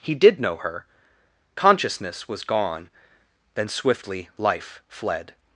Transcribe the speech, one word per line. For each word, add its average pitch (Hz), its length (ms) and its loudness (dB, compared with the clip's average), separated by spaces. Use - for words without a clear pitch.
He 156 140 -4
did 180 240 8
know 92 180 -2
her. 85 280 -8
Consciousness - 720 0
was 104 160 -8
gone. 90 460 -4
Then 107 160 -4
swiftly 98 680 -2
life 98 500 -4
fled. 85 460 -6